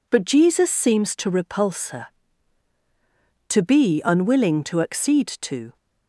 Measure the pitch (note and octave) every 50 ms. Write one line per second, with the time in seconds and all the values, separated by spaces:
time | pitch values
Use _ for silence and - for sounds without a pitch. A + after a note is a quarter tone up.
0 | _ _ - A#3+ F3+ - - D4 D#4+ F4 E4 - F4+ E4+ - - - B3+ A3 G#3+
1 | G#3 - - - - G3+ F3+ F#3 F3 _ - G3+ G#3 G3 E3+ - - - - B2
2 | A2+ - _ _ _ _ _ _ _ _ _ _ _ _ _ _ _ _ _ _
3 | _ _ _ _ _ _ _ _ _ _ - A3 F3+ - C4+ D4+ C#4 G3 D#3 D3+
4 | - - F3 F3+ F#3 G#3+ C4 C4+ A#3+ F3+ D#3 D#3 C#3+ - - E3 D#3+ - - -
5 | - - D4 D4 - - - _ - - C#3 B2 A2+ A2+ _ _ _ _ _ _
6 | _